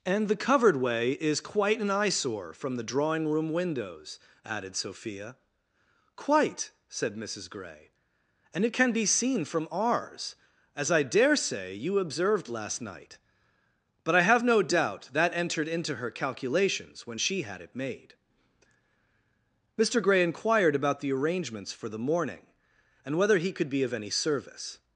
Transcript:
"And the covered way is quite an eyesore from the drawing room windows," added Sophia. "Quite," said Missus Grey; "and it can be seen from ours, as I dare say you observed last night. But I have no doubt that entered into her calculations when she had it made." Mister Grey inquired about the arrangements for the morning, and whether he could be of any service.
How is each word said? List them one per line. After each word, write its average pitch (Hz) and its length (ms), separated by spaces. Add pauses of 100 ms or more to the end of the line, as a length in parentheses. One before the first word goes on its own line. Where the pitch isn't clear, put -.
"And 202 220
the 202 80
covered 226 420
way 123 360
is 151 260
quite 208 400
an 202 120
eyesore 127 600
from 131 220
the 120 80
drawing 156 440
room 156 240
windows," 120 680 (260)
added 98 320
Sophia. 104 600 (800)
"Quite," - 560 (180)
said 113 260
Missus 104 320
Grey; 82 440 (600)
"and 185 140
it 233 80
can 254 180
be 220 140
seen 226 400
from 160 240
ours, 185 680 (400)
as 143 140
I 160 140
dare 233 320
say 95 400
you 170 240
observed 180 500
last 110 320
night. 87 380 (840)
But 165 120
I 180 60
have 226 220
no 233 220
doubt 139 500
that 165 220
entered 165 320
into 160 300
her 113 160
calculations 135 920
when 113 140
she 190 240
had 98 220
it 80 120
made." 123 380 (1700)
Mister 226 200
Grey 185 240
inquired 175 520
about 139 240
the 139 140
arrangements 135 600
for - 160
the 107 80
morning, 127 480 (580)
and 143 140
whether 202 220
he 180 120
could 156 200
be 139 100
of 123 140
any 104 160
service. - 640 (200)